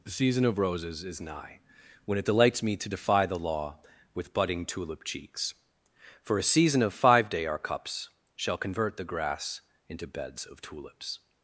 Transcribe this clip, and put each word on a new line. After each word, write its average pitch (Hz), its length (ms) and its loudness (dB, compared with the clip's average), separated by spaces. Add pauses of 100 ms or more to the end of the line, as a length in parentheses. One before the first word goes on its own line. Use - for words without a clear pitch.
The - 80 -12
season 127 340 2
of 113 120 2
roses 85 460 -2
is 90 180 -10
nigh, 76 380 -12 (460)
when 101 120 0
it 98 80 -2
delights 117 380 4
me 107 140 0
to - 120 -8
defy 101 380 4
the 90 120 -4
law 78 420 -4 (340)
with - 180 -6
budding 90 320 0
tulip 80 400 -8
cheeks. - 500 -8 (680)
For 104 160 0
a 95 40 0
season 151 400 4
of 104 120 2
five 120 340 6
day 82 180 -2
our 78 120 -2
cups - 500 -8 (260)
shall - 220 -4
convert 98 400 -2
the 92 80 -8
grass 78 560 -4 (280)
into 80 200 -10
beds 67 380 -10
of - 160 -18
tulips. - 580 -12 (240)